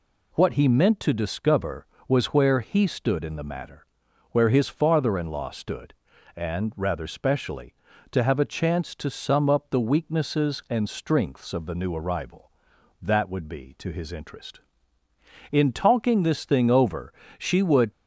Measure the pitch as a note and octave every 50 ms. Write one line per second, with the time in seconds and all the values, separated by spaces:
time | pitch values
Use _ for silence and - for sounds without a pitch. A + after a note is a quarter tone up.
0 | _ _ _ _ _ _ _ - F3 F3+ A#2 C#3 D3 C3+ A#2+ B2+ E3+ G#3+ A3 _
1 | - D#3 B2+ G#2 A2 - - - - D3+ D3+ A2+ E2+ D#2 C2+ C#2+ - _ _ _
2 | _ - C3 B2+ A#2+ - - D3 C#3 C3+ C3+ B2+ A2+ - - G3+ G#3 F3 - -
3 | _ B2 F#2+ D#2+ D2+ D#2 D#2+ D2+ D2 C#2+ C#2 C2+ C2 - - - _ _ _ _
4 | _ _ _ _ _ _ - A#2+ A#2 A2 A#2 C#3 C#3 - - _ D3+ D#3 E3 D3+
5 | C3 A#2 G2 F2+ E2 D#2+ D#2 D2 C#2 B1+ - - - - D#2+ B1 A#1 - - _
6 | _ _ _ _ _ - _ E2 E2+ E2 E2 F2+ G#2+ A2 - - F#2+ G2 F2 D2+
7 | D#2+ D#2 - - - C3+ C#3+ C#3+ - - D2+ C2 A#1+ A#1+ _ _ _ _ - -
8 | _ _ - C3+ A2+ B2+ C3+ C3+ D3 - - - E3 D#3+ E3+ F3 E3 - - -
9 | - C#3+ - - - - C#3 D3 D3 C#3 C#3+ C#3+ _ _ - B2+ A#2 A2 C#3 E3
10 | E3 _ D#3+ D#3+ D3 - - D#3 D3+ D3 C#3 - _ _ B2 A2+ G#2+ G2 - -
11 | _ - D#3 C#3+ G2+ C#2+ C2+ - - - - E2+ D#2 D#2+ E2+ E2+ F#2 F2+ E2+ D#2+
12 | D#2+ F2+ F2 D#2+ - B1+ - - - _ _ _ _ _ _ _ _ _ _ _
13 | F#2 E2 G#2 G#2+ G#2 F#2 F#2 F#2 D#2+ D2+ D#2+ D2 B1+ C2 C#2 _ - F2 D2 E2
14 | E2 D2+ E2+ D#2+ D#2 - - - - - - - _ _ _ _ _ _ _ _
15 | _ _ _ _ _ _ - - - - - D3 D3 C3+ A#2 - - G3 B3 A#3
16 | - B3 A#3 G#3 E3+ E3 D3+ - - _ D3 B2+ B2 A#2 A#2+ C3 C3 G2+ - C#2+
17 | B1 - _ - - - - _ - - - F#3 G3 F3 D3+ B2+ A#2 G#2+ _ _
18 | _